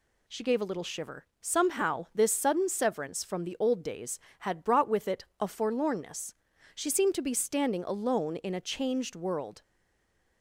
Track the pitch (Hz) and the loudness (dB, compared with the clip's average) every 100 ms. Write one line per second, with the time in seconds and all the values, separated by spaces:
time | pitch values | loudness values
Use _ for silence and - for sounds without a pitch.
0 | _ _ _ - 247 240 196 180 180 - | _ _ _ -6 0 2 0 -4 -6 -8
1 | 151 - _ _ - 330 359 - 170 135 | -10 -14 _ _ 0 2 4 2 -2 -2
2 | 175 202 226 - 269 302 381 - 233 165 | -4 2 4 4 2 2 0 2 0 0
3 | 139 - - 185 175 - 233 220 151 98 | -6 -6 -4 -4 -4 2 2 2 -2 -6
4 | 120 - - _ 202 170 214 254 226 214 | -8 -10 -12 _ -4 -2 4 4 4 0
5 | - 190 - _ 196 - 220 240 311 214 | 0 -4 -6 _ -6 0 0 2 0 -2
6 | 123 - - _ _ _ - - 302 - | -6 -10 -12 _ _ _ -20 -8 -2 2
7 | 392 359 269 240 - 285 277 180 - 202 | 2 2 -2 -2 0 0 2 0 -2 -2
8 | 226 247 156 165 196 185 - - 262 254 | 2 2 0 -2 -4 -4 -4 -4 0 0
9 | 240 170 180 165 117 - _ _ _ _ | -2 -4 -2 -2 -4 -12 _ _ _ _
10 | _ _ _ _ | _ _ _ _